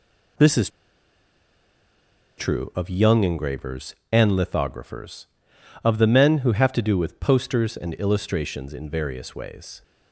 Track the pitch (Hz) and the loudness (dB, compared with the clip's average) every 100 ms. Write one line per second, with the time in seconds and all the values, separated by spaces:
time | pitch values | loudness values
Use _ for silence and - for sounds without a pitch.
0 | _ _ _ _ 147 - - _ _ _ | _ _ _ _ 4 4 -2 _ _ _
1 | _ _ _ _ _ _ _ _ _ _ | _ _ _ _ _ _ _ _ _ _
2 | _ _ _ _ - 67 65 - 90 92 | _ _ _ _ -4 -2 -4 -6 -4 2
3 | 107 113 95 82 73 67 67 65 - - | 4 4 2 0 -4 -6 -8 -10 -12 -20
4 | _ 113 107 95 90 85 69 62 58 58 | _ 2 4 2 0 -2 -4 -6 -14 -14
5 | 53 - - _ _ _ - - 117 110 | -14 -18 -20 _ _ _ -20 -4 -2 2
6 | 110 123 147 156 123 101 131 - 104 95 | 4 6 6 4 0 2 0 0 0 0
7 | 82 _ - 131 - 123 113 - 85 - | -2 _ 0 0 0 -2 -2 -4 -8 -4
8 | 101 104 - 87 76 71 67 69 76 80 | -2 -2 -2 -4 -4 -8 -10 -10 -6 -4
9 | 73 64 - - 50 - - - _ _ | -4 -8 -12 -12 -12 -14 -20 -20 _ _
10 | _ | _